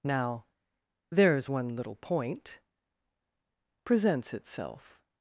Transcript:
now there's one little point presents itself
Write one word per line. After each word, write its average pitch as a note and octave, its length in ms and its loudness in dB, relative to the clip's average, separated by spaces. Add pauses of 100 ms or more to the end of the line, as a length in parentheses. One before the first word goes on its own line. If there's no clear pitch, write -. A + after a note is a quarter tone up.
now B2 420 -2 (640)
there's E3 400 4
one B2 280 -2
little A2+ 200 -8
point D3+ 600 -4 (1300)
presents G3+ 500 2
itself - 680 -12 (180)